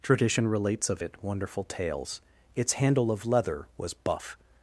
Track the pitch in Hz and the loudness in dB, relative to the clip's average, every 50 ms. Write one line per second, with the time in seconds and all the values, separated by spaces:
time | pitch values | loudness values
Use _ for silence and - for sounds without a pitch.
0 | - - 135 - 120 113 - - 117 110 107 104 101 104 107 110 - - 98 98 | 6 4 4 4 6 2 2 2 2 2 2 2 2 0 0 0 -2 -4 -2 -4
1 | 87 82 - - - 98 101 98 95 - - 101 95 _ - - 90 82 73 69 | -4 -8 -8 -8 -6 -6 -4 -4 -4 -4 -4 -8 -6 _ -6 -4 -2 -2 -2 -4
2 | 67 - - - _ _ _ _ _ _ - 123 120 - - - 139 135 139 135 | -6 -8 -10 -14 _ _ _ _ _ _ -4 -2 0 0 0 2 4 4 4 4
3 | 120 110 110 98 107 113 123 120 113 - 76 71 71 - _ - 92 87 - _ | 4 2 0 -2 0 2 2 2 2 2 -4 -6 -8 -14 _ -8 -8 -8 -8 _
4 | _ 87 82 - - - - _ _ _ - _ | _ -2 -2 -2 -4 -14 -16 _ _ _ -20 _